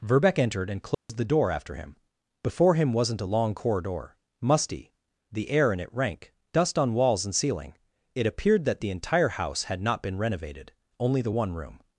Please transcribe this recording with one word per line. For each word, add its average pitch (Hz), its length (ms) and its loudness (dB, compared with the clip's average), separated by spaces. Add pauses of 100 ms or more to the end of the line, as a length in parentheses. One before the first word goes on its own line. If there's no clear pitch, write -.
Verbeck 143 380 4
entered 101 300 0
and 98 120 -6
closed - 360 -6
the 120 80 -2
door 117 260 2
after 76 240 -6
him. 73 200 -12 (480)
Before 175 300 4
him 156 180 2
wasn't 113 300 0
a 104 40 -2
long 107 300 0
corridor, 92 640 -4 (240)
musty, 120 540 0 (380)
the 107 180 -4
air 143 240 2
in 90 60 -2
it - 140 -8
rank, 117 400 -6 (200)
dust 165 260 2
on 127 140 2
walls 113 320 2
and 98 100 -6
ceiling. 73 400 -4 (400)
It 123 100 0
appeared 190 400 2
that 117 160 0
the 104 100 -2
entire 143 380 0
house 80 340 -4
had 92 180 -4
not 113 200 -2
been 95 160 -6
renovated, 78 540 -6 (280)
only 127 220 2
the 113 100 -2
one 104 260 -2
room. 78 240 -10 (200)